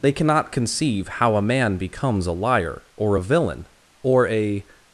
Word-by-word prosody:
They 140 - +4
cannot 155 +2 +1
conceive 115 - -1
how 120 -3 +2
a 105 - +2
man 115 -2 +1
becomes 95 +1 -3
a - - -1
liar, 105 +1 -1
or 105 -1 0
a 95 - +2
villain, 90 - 0 0.3
or 130 -1 +4
a. 105 -2 -2
110 Hz, 170 wpm, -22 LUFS, 100-130 Hz, 0.3 s, They